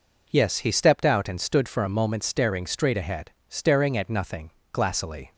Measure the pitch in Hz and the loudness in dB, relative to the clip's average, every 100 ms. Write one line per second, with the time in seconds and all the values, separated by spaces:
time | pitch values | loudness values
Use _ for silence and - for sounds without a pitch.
0 | _ _ _ 147 107 - 113 - 160 143 | _ _ _ 2 2 0 -2 4 4 6
1 | 156 113 98 90 - 147 123 - 98 104 | 2 2 0 -6 0 0 0 -2 -2 0
2 | 110 110 - - 120 92 90 - 139 101 | 0 -2 -4 0 0 0 -6 -2 0 0
3 | 82 85 - _ _ - - 139 143 120 | -4 -8 -8 _ _ -2 2 4 2 0
4 | 95 110 87 85 80 _ _ - 98 87 | -2 -4 -4 -8 -12 _ _ -2 -2 -2
5 | 85 78 67 | -6 -10 -14